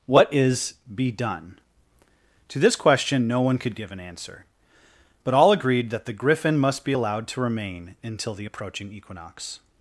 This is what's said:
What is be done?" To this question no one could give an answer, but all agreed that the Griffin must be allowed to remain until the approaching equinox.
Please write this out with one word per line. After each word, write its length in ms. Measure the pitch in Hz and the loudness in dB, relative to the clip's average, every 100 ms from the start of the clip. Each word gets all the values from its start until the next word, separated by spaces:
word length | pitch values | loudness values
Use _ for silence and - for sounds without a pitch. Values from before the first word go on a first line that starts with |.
What 280 | - 139 - | 6 6 8
is 400 | 143 131 127 - - - | 4 2 2 -4 -12 -12
be 180 | 101 127 | -4 -4
done?" 460 | 104 117 90 82 - _ _ _ _ _ _ _ _ _ | -2 -6 -6 -10 -20 _ _ _ _ _ _ _ _ _
To 100 | 135 | 2
this 160 | 202 | 2
question 520 | - 156 135 - 135 117 | 4 4 4 2 0 0
no 140 | 123 | 2
one 160 | 131 127 | 2 0
could 180 | 123 | -2
give 160 | 104 104 | -8 -12
an 80 | 95 | -12
answer, 460 | 90 85 - - - _ _ _ _ _ _ _ | -14 -14 -16 -18 -20 _ _ _ _ _ _ _
but 100 | - | 0
all 180 | 131 175 | 6 6
agreed 380 | 208 131 123 117 | 6 2 0 -2
that 140 | 110 | -6
the 80 | - | -8
Griffin 440 | 104 127 156 160 156 | -2 0 2 2 2
must 260 | 135 131 | 0 -2
be 100 | - | -4
allowed 360 | 135 110 107 113 | -2 -2 -4 -6
to 120 | - | -4
remain 540 | 123 113 101 87 87 98 | -2 -2 -6 -10 -14 -14
until 320 | 117 107 117 | -12 -8 -8
the 100 | 101 | -8
approaching 480 | 104 - 98 - 101 | -12 -12 -12 -12 -14
equinox. 680 | 104 - 90 82 - - - _ _ | -16 -16 -16 -16 -16 -16 -16 _ _